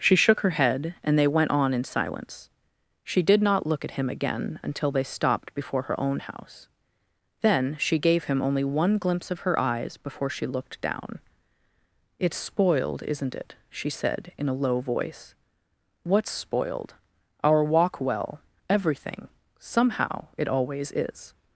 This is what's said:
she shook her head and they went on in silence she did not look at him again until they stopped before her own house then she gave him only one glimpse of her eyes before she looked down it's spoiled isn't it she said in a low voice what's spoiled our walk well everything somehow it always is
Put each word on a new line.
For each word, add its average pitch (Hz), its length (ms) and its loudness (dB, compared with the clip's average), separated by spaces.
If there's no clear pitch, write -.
she - 140 6
shook 220 240 4
her 196 100 2
head 143 540 2
and 151 140 4
they 147 100 6
went 156 240 2
on 135 240 2
in 123 80 -2
silence - 680 -6
she - 180 0
did 196 180 6
not 202 280 2
look 156 180 -2
at - 120 -8
him 135 120 0
again 139 540 -4
until 143 280 -2
they 139 120 0
stopped - 500 -2
before 135 300 -4
her - 160 -4
own 139 220 -2
house - 480 -16
then 147 360 2
she 156 300 0
gave 170 160 4
him 135 180 0
only 139 220 0
one 156 340 2
glimpse 180 320 -2
of 175 120 -6
her - 180 0
eyes 120 380 -2
before - 340 -6
she - 160 -4
looked 131 340 -6
down - 380 -6
it's 175 180 0
spoiled - 680 2
isn't 139 320 -4
it - 220 -12
she - 220 -6
said - 480 -4
in 143 100 0
a 131 80 -2
low 127 240 0
voice - 540 -4
what's 196 300 2
spoiled - 640 -4
our 156 200 6
walk 165 380 2
well 123 400 -2
everything 185 580 -2
somehow - 760 0
it 147 120 -2
always 143 440 -2
is - 440 -6